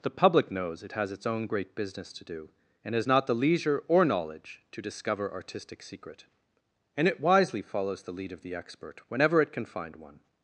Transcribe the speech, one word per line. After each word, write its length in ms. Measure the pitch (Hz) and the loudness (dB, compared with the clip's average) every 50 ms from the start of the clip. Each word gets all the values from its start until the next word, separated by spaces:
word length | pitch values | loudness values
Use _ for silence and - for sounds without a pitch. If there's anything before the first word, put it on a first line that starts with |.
| - | -4
The 60 | 135 | -6
public 400 | - - 180 190 170 156 - - | 2 6 4 6 6 6 4 4
knows 320 | 98 95 92 85 82 80 | -4 -4 -2 -4 -6 -8
it 120 | 104 95 - | -10 -8 -4
has 180 | 110 104 98 | -4 -2 -2
its 140 | 98 92 - | -4 -4 -4
own 200 | 117 113 110 113 | -2 -2 -2 -2
great 280 | 104 113 101 92 - _ | -2 -2 -4 -4 -4 _
business 360 | - 104 98 - 101 90 - - | -8 -8 -6 -8 -10 -12 -12 -16
to 100 | - - | -16 -12
do, 260 | - 85 80 78 - _ _ _ _ _ _ _ | -10 -10 -10 -10 -14 _ _ _ _ _ _ _
and 120 | 107 113 | -2 -2
has 120 | 117 110 | 0 2
not 200 | 127 131 135 135 | 4 4 4 4
the 100 | - 120 | 2 0
leisure 480 | 117 131 156 175 160 - 156 143 - - | 2 2 2 2 2 0 0 -2 -2 0
or 180 | - 165 185 185 | 4 4 6 6
knowledge 560 | 143 107 90 82 78 78 80 _ - - _ _ _ | 6 4 0 0 -4 -10 -14 _ -20 -20 _ _ _
to 100 | - - | -14 -10
discover 500 | 101 107 - - - 113 107 98 101 95 | -8 -8 -10 -6 -4 -4 -2 -2 -2 -6
artistic 500 | - 92 87 - - 107 - - - - | -6 -8 -12 -10 -12 -12 -12 -12 -18 -18
secret: 440 | - - 98 - - 82 76 - - _ _ _ _ _ _ _ _ _ _ _ _ _ _ | -14 -16 -16 -14 -14 -18 -18 -18 -20 _ _ _ _ _ _ _ _ _ _ _ _ _ _
and 120 | - 156 | 2 2
it 120 | 185 - - | 2 2 2
wisely 420 | 135 170 185 196 190 - - 104 | 2 4 6 6 4 2 -2 -6
follows 420 | - - - 104 98 98 95 - - | -6 -4 -4 -2 -2 -2 -4 -6 -8
the 80 | - | -10
lead 200 | 90 90 95 90 | -10 -8 -8 -10
of 100 | 90 80 | -10 -12
the 140 | - 92 87 | -10 -8 -8
expert 460 | 85 85 - - _ - 78 - - _ _ | -8 -10 -12 -18 _ -16 -16 -16 -18 _ _
whenever 320 | 120 123 147 156 170 160 | 0 2 2 4 6 4
it 100 | 147 - | 2 2
can 140 | - 127 113 | -2 -8 -8
find 300 | - - 92 82 82 76 | -8 -10 -12 -12 -10 -14
one. 240 | 78 80 73 73 73 _ _ _ _ | -18 -20 -20 -20 -20 _ _ _ _